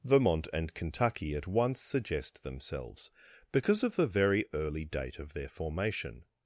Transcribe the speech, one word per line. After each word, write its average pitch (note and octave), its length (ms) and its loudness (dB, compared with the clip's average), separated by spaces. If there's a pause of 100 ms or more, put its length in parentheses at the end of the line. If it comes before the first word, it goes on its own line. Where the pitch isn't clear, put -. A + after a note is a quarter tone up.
Vermont A#2 480 6
and E2 220 -2
Kentucky E2 640 -2
at D2 120 -4
once A#2+ 320 2
suggest - 640 -4
themselves C2 680 -8 (400)
because G3+ 320 2
of A#3+ 120 0
the E3 120 2
very G2 460 4
early D#2 320 -2
date C2+ 340 -6
of D2 140 -12
their C#2 160 -6
formation. D#2+ 760 -4 (200)